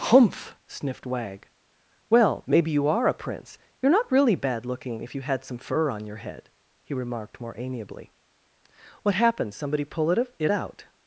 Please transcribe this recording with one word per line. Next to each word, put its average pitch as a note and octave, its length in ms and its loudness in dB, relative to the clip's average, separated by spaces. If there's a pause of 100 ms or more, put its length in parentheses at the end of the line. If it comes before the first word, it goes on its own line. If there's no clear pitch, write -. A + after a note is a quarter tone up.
"Humph!" - 500 6 (100)
sniffed - 400 -8
Wag. A#2 440 -6 (600)
"Well, G#3+ 380 4
maybe C3+ 240 4
you C#3+ 160 2
are G#3+ 200 2
a D3+ 60 2
Prince. - 460 -10 (240)
You're C4+ 80 4
not A4+ 200 2
really C4 220 4
bad B2 320 -2
looking B2 380 -6
if B2 100 -12
you C#3 80 -6
had C3 240 -4
some B2 140 -8
fur D3 320 -2
on G#2+ 160 -6
your G#2 80 -10
head," G2+ 340 -12 (320)
he - 140 -8
remarked A#2+ 440 -6
more A#2 160 -10
amiably. B2 560 -10 (920)
"What G3+ 100 2
happened? F#3+ 400 0
Somebody D3 320 -4
pull D#3 240 -2
it A3 280 0
it D#3 140 0
out?" F3 360 -4 (200)